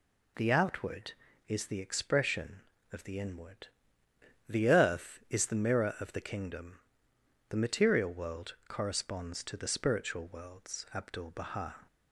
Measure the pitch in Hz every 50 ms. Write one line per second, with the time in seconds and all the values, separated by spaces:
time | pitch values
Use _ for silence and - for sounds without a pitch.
0 | _ _ _ _ _ _ _ - 113 113 123 151 185 180 - - - 90 87 87
1 | - - - _ - - _ _ _ - 110 104 - - 110 98 95 _ - -
2 | - _ 139 143 135 - - 90 78 76 92 98 _ _ _ _ _ _ - 95
3 | - - 95 98 101 98 90 85 82 85 98 _ - - _ _ _ _ _ _
4 | _ _ _ _ - - _ _ _ - 107 110 110 117 156 180 143 90 87 85
5 | - - - - - _ - 107 - - 113 107 107 113 127 120 110 104 - -
6 | 101 - - 98 - - - 101 95 90 80 80 85 87 92 - _ _ _ _
7 | _ _ _ _ _ _ _ _ _ _ - 107 113 120 - - 202 226 202 131
8 | 98 87 87 87 85 82 82 82 87 - - _ _ _ - - 107 101 95 -
9 | - - 101 92 87 85 85 - - - - 95 95 90 - - - 143 117 95
10 | - - - 87 82 85 - 85 87 90 90 95 _ - - - - - - 98
11 | 95 - - 92 85 82 90 - 87 - - 107 87 78 - - - _ _ _
12 | _ _